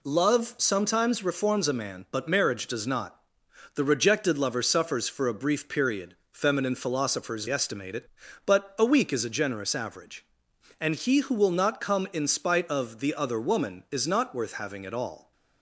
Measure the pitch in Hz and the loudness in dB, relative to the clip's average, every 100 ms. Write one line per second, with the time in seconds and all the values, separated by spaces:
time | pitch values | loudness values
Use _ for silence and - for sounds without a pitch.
0 | 139 156 190 240 226 - - 196 202 220 | 0 2 4 4 0 -2 0 2 2 2
1 | 233 233 185 - 208 208 147 127 104 92 | 2 0 -2 0 0 2 2 0 -4 -10
2 | 95 131 151 196 170 117 - 117 110 127 | -6 -6 0 2 2 0 -4 -6 -2 -4
3 | 90 _ _ _ _ - - - 139 143 | -4 _ _ _ _ -20 -10 -2 2 4
4 | 170 208 190 147 135 120 117 165 160 123 | 4 4 2 0 0 0 0 0 0 -2
5 | - - 127 107 139 147 - 147 131 104 | -4 -2 -2 0 -2 -2 -2 0 0 -2
6 | 87 _ _ - 147 143 131 127 131 127 | -10 _ _ 0 2 2 0 -2 -2 0
7 | 135 139 - 110 107 135 - 104 95 110 | 0 -2 -4 -8 -4 -2 -4 -6 -8 -10
8 | - _ - - - 196 - - 233 285 | -10 _ -20 -10 2 2 2 0 4 6
9 | 160 127 113 113 147 110 101 139 110 95 | 4 0 -2 -2 -2 -2 -4 -4 -6 -10
10 | 87 - _ _ _ _ - _ 156 151 | -18 -20 _ _ _ _ -20 _ -2 0
11 | - 277 - 226 202 175 196 226 - 202 | 2 2 2 2 4 4 2 0 -2 0
12 | 190 165 143 - 175 175 170 143 120 113 | 0 -2 0 0 2 2 2 -2 -4 -2
13 | 139 147 139 113 127 226 107 92 - 135 | -2 -2 -2 0 0 0 0 -6 -8 -4
14 | 139 202 254 127 107 - 104 101 95 117 | 0 0 0 -4 -6 -6 -8 -8 -6 -4
15 | 110 78 _ _ _ _ | -6 -8 _ _ _ _